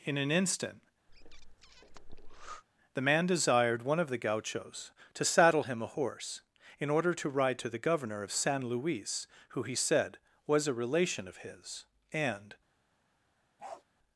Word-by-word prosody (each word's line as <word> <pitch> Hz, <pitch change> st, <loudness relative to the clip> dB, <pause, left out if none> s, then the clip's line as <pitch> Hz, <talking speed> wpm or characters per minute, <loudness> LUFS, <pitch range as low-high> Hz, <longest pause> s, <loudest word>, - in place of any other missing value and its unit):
In 145 Hz, -2 st, -3 dB
an 140 Hz, +1 st, 0 dB
instant, 185 Hz, +2 st, +1 dB, 2.1 s
the 140 Hz, -, -2 dB
man 150 Hz, +5 st, +5 dB
desired 120 Hz, -9 st, +3 dB
one 150 Hz, +6 st, +1 dB
of 170 Hz, -, -2 dB
the 125 Hz, -, -2 dB
Gauchos 110 Hz, -2 st, -5 dB, 0.2 s
to -, -, -4 dB
saddle 165 Hz, -3 st, +7 dB
him 125 Hz, -2 st, -6 dB
a 110 Hz, -, -5 dB
horse, -, -, -6 dB, 0.4 s
in 150 Hz, -, -3 dB
order 165 Hz, +4 st, +3 dB
to 160 Hz, -, -4 dB
ride 135 Hz, -3 st, +1 dB
to 120 Hz, -, -5 dB
the 115 Hz, 0 st, -7 dB
Governor 120 Hz, -9 st, -2 dB
of 100 Hz, -, -8 dB
San 140 Hz, -5 st, +1 dB
Luis, 120 Hz, 0 st, -3 dB, 0.2 s
who -, -, -5 dB
he -, -, -7 dB
said -, -, +2 dB, 0.3 s
was 150 Hz, 0 st, +2 dB
a 140 Hz, -, +1 dB
relation 125 Hz, -, -1 dB
of 90 Hz, -, -15 dB
his, -, -, -12 dB, 0.3 s
and. 105 Hz, -10 st, -3 dB
140 Hz, 145 wpm, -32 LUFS, 120-155 Hz, 2.1 s, saddle